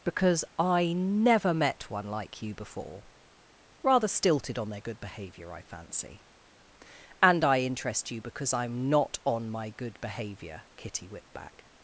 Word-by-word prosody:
"Because 175 -1 +2
I 175 0 +3
never 200 +2 +4
met 150 -4 0
one 100 +1 -6
like 105 0 -8
you 110 -1 -7
before. - - -12 0.8
Rather 255 -5 +5
stilted 165 -10 +1
on 110 -3 -4
their 105 -1 -9
good 115 0 -10
behaviour, 95 -3 -12
I 85 - -13
fancy." - - -8 1.0
"And 180 -3 +8
I 135 -1 +5
interest 125 -3 -2
you 115 -2 -8
because 125 +2 -2
I'm 120 +2 -2
not 150 -1 +2
on 115 -1 -1
my 110 -1 -7
good 115 -1 -10
behaviour?" 105 -8 -9
Kitty - - -8
whipped - - -17
back. - - -16
125 Hz, 150 wpm, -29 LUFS, 110-170 Hz, 1.0 s, And